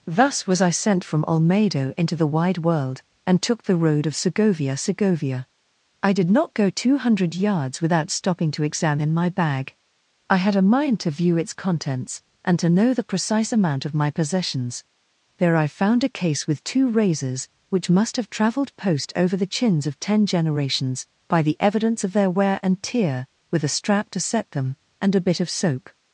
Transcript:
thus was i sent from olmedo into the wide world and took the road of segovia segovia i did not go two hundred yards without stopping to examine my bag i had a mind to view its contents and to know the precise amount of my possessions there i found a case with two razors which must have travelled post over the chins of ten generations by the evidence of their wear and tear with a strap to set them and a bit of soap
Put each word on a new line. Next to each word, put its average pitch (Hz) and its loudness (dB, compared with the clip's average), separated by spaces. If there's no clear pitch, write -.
thus 233 0
was 185 2
i 175 4
sent 180 0
from 156 0
olmedo 165 2
into 165 -2
the 156 0
wide 165 0
world 151 -2
and 185 4
took - -2
the 196 2
road 156 2
of 151 -4
segovia 160 0
segovia 156 -2
i 196 2
did 180 2
not 277 2
go 202 2
two 262 0
hundred 202 0
yards 175 -2
without 165 0
stopping 170 -2
to 156 -4
examine 151 0
my 170 2
bag 151 -2
i 190 4
had 196 2
a 196 4
mind 247 2
to 175 -2
view 170 0
its 165 -2
contents 147 -4
and 175 2
to 165 2
know 214 4
the 233 -2
precise 214 -2
amount 170 0
of 147 -6
my 151 2
possessions 147 -4
there 170 2
i 156 2
found 208 0
a 196 -2
case - -2
with 151 -2
two 262 0
razors 160 -2
which 185 -2
must 190 2
have 233 -6
travelled 233 -2
post 170 -2
over 180 2
the 185 -2
chins 185 0
of 147 -6
ten 214 2
generations 147 -2
by 165 2
the 151 0
evidence 220 0
of 185 -6
their 196 2
wear 196 0
and 185 0
tear 139 -2
with 156 0
a 143 -2
strap 208 -2
to 180 -4
set - -4
them 135 -4
and 196 2
a 196 4
bit 175 0
of 165 -2
soap 139 -2